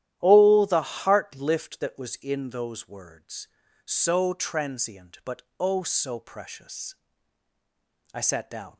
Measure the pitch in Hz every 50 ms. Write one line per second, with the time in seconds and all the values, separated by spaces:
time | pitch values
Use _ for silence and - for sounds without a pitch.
0 | _ _ _ _ - 180 202 208 208 208 208 208 208 196 190 165 143 - - -
1 | - 190 196 208 - - - 131 139 151 165 156 - - - _ 147 131 - -
2 | 127 117 - - - 139 139 139 135 127 123 123 120 117 113 107 - _ 101 98
3 | 90 85 80 80 _ _ - - - _ _ _ _ _ _ _ _ - - -
4 | - 170 170 185 185 185 180 180 - - - 160 147 139 131 120 - 120 101 95
5 | 90 87 - - _ 127 123 - _ _ _ _ 180 190 190 190 180 - - -
6 | - 139 120 117 _ - - 107 92 - - - - - - - - - - _
7 | _ _ _ _ _ _ _ _ _ _ _ _ _ _ _ _ _ _ _ _
8 | _ _ - 120 117 - 139 120 - _ 117 110 101 90 -